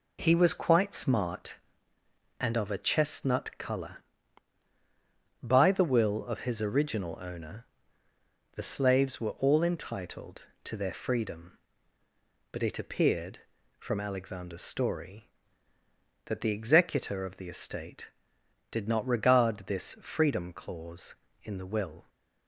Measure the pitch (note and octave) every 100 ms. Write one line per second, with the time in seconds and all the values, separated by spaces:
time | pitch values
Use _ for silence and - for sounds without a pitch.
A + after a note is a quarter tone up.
0 | _ - D#3+ E3+ F3 - - E3+ G3+ -
1 | - A#2 F2 F2+ - - _ _ _ _
2 | _ _ _ _ A#2+ A2+ G2+ G2+ - -
3 | D3+ - C3+ B2+ - - - G#2 E2 F#2
4 | _ _ _ _ _ _ _ _ _ _
5 | _ _ _ _ A#2+ C3 E3 F#3+ E3+ B2
6 | G#2+ G#2+ B2 A2 B2+ G#2+ G#2 B2 D3+ G#2+
7 | F2 E2+ F2+ E2+ D#2+ A2 - _ _ _
8 | _ _ _ _ _ - - - C3 C3
9 | C3+ - A2 - C3+ D3+ E3+ E3+ - G#2
10 | F2+ - F#2 - - _ - G2+ F#2+ -
11 | - B2 G#2+ E2 E2+ _ _ _ _ _
12 | _ _ _ _ _ - A2+ - - -
13 | D#3 F2 F2 A2 _ _ _ _ - G2+
14 | G#2 G2 F#2 F#2 F2+ E2+ - - A#2+ E2
15 | F2 G#2 _ _ _ _ _ _ _ _
16 | _ _ - G#2+ A2 G#2+ A2 D#3 F3+ C3+
17 | - G2 F#2+ F2+ F2+ - - E2+ D#2+ -
18 | - _ _ _ _ _ _ A#2 G#2 A2+
19 | B2 A#2 B2+ B2+ A#2 G#2 G2 G2 - -
20 | - - D#3 A2+ F2+ - - E2+ E2 E2+
21 | - - _ _ - F#2+ F#2 G#2+ F2 E2
22 | _ _ _ _